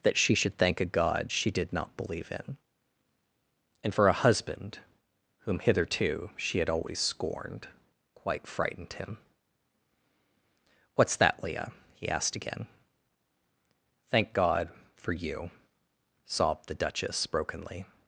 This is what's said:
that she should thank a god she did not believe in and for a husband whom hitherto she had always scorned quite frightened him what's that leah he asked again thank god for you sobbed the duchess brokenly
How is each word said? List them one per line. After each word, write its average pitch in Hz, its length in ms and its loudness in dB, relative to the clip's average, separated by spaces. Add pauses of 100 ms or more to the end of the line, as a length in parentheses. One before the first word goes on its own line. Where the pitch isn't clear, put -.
that - 140 4
she - 160 4
should - 240 2
thank 90 240 2
a 92 40 2
god 82 440 0
she - 220 -2
did 87 220 -2
not - 240 -6
believe - 340 -8
in - 260 -10 (1300)
and 104 100 0
for 101 180 6
a 90 120 4
husband - 600 2 (680)
whom 92 120 0
hitherto 90 800 0
she - 220 -4
had 82 100 2
always 82 320 -2
scorned - 680 -6 (460)
quite - 320 -4
frightened - 460 -4
him - 240 -8 (1800)
what's - 200 4
that - 260 4
leah 80 300 -6 (220)
he - 160 -6
asked - 260 -2
again - 320 -8 (1400)
thank 113 240 2
god 87 360 2 (280)
for - 160 -2
you 80 360 -6 (760)
sobbed - 420 0
the 80 60 -6
duchess - 520 -2
brokenly 82 640 -6 (220)